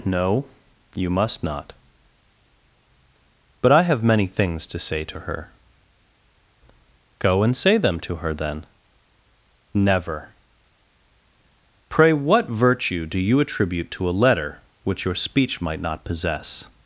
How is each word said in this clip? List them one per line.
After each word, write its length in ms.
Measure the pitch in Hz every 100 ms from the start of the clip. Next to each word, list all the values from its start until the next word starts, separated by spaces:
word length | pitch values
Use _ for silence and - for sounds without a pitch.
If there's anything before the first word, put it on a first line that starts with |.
"No, 400 | 98 92 92 113 - _ _ _ _
you 140 | - 90
must 340 | 90 110 -
not." 300 | 85 73 - - _ _ _ _ _ _ _ _ _ _ _ _ _ _ _ _ _ _
"But 100 | 127
I 120 | 147
have 200 | 175 131
many 240 | 117 110 95
things 380 | - 95 82 -
to 120 | 85
say 240 | - 78
to 180 | 80 -
her." 300 | - 80 - _ _ _ _ _ _ _ _ _ _ _ _ _ _ _ _ _
"Go 240 | 98 95
and 120 | 110
say 220 | 127 185 220
them 220 | 131 85
to 160 | - 82
her, 160 | 82
then." 320 | 78 78 76 - _ _ _ _ _ _ _ _ _ _
"Never!" 600 | 104 101 92 85 76 - _ _ _ _ _ _ _ _ _ _ _ _ _ _ _ _
"Pray, 240 | - 160
what 360 | 156 139 226 165
virtue 560 | 110 123 127 - 90
do 140 | 80 92
you 200 | 95 131
attribute 520 | 143 - 95 87 82
to 180 | - 90
a 20 |
letter, 500 | 92 127 95 73 - _ _
which 220 | - 95
your 100 | 92
speech 460 | 90 - - 127 -
might 200 | 85 80
not 220 | 82 78
possess?" 640 | - 85 87 76 - - - _